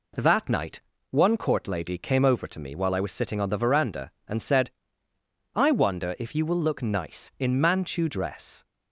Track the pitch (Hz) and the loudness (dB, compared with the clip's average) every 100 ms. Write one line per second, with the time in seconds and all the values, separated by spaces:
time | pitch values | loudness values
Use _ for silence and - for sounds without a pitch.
0 | _ - 120 208 - 98 80 - _ _ | _ -2 2 2 0 -2 -2 -10 _ _
1 | _ 131 190 226 - 107 - 87 85 90 | _ 2 4 4 2 0 0 -4 -4 -6
2 | - 131 135 123 85 - 69 78 95 92 | 0 2 4 2 -2 -10 -10 -2 0 0
3 | 98 - 110 104 101 101 120 143 131 69 | 0 0 0 -2 -2 0 2 2 0 -6
4 | 65 _ - 110 - 135 127 _ _ _ | -10 _ -6 -2 2 2 0 _ _ _
5 | _ _ _ _ _ - 294 233 107 90 | _ _ _ _ _ 0 2 4 2 2
6 | 90 90 117 151 156 175 156 147 117 101 | -4 -4 -4 -2 0 0 0 0 0 -2
7 | 76 - - _ 127 131 160 185 180 - | -2 -4 -4 _ -2 2 2 0 -2 -2
8 | 165 98 82 - - - _ _ _ | -2 -2 -4 -4 -4 -4 _ _ _